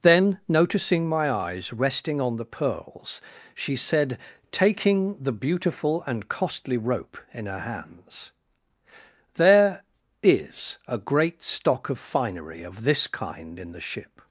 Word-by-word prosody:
Then, 180 +3 +7
noticing 170 +1 +3
my 155 -2 +1
eyes 90 -2 -4
resting 135 +4 -1
on 125 -3 -1
the 115 - -6
pearls, 115 - -5 0.3
she 140 - -3
said, 135 -1 +1 0.3
taking 200 0 +3
the 135 -4 -3
beautiful 160 - -1
and 115 -6 -4
costly 140 -8 -2
rope 120 -2 -3 0.2
in 115 -3 -8
her 95 -1 -6
hands," - - -10 1.0
There 200 +3 +7 0.4
Is - - +2
a - - -3
great 160 +4 0
stock - - +1
of - - -2
finery 80 -1 -4
of 95 +5 -12
this 140 0 +4
kind 80 -4 -9
in 90 -2 -11
the 85 - -13
ship. - - -8
140 Hz, 135 wpm, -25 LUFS, 110-170 Hz, 1.0 s, Then